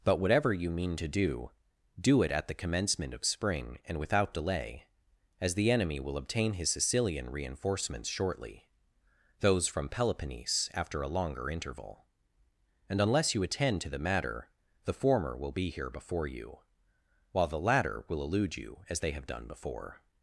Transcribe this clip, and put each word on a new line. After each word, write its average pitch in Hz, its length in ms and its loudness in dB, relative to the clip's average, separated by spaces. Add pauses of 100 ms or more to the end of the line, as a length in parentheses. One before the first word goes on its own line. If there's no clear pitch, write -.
But 92 160 4
whatever 113 340 4
you 87 180 0
mean 87 240 0
to 80 120 -4
do, 73 440 0 (480)
do 127 240 6
it 76 80 2
at 73 160 0
the 78 80 -6
commencement 85 580 0
of - 120 -8
spring 64 600 -2
and 82 140 -4
without 101 340 2
delay, 76 520 -4 (540)
as 92 140 0
the 104 160 4
enemy 90 300 2
will 69 180 -4
obtain 110 360 0
his 87 180 0
Sicilian 80 640 0
reinforcements 69 800 -4
shortly, 60 600 -4 (720)
those 92 260 4
from 73 220 -2
Peloponnese 76 840 -2
after 80 300 -4
a 69 60 -2
longer 71 420 -2
interval; 67 560 -8 (840)
and 98 120 0
unless 120 340 4
you 104 80 2
attend 104 380 2
to 73 100 -8
the 67 80 -4
matter 69 520 -2 (340)
the - 80 0
former 98 440 2
will 69 160 -6
be 92 160 -2
here 69 220 -6
before 73 380 -4
you, 57 320 -12 (720)
while 90 160 4
the 78 100 -4
latter 85 500 0
will 78 140 -2
elude 85 340 0
you 55 320 -14
as 87 120 -4
they 82 100 0
have 69 160 -8
done 58 220 -8
before." 55 560 -10 (180)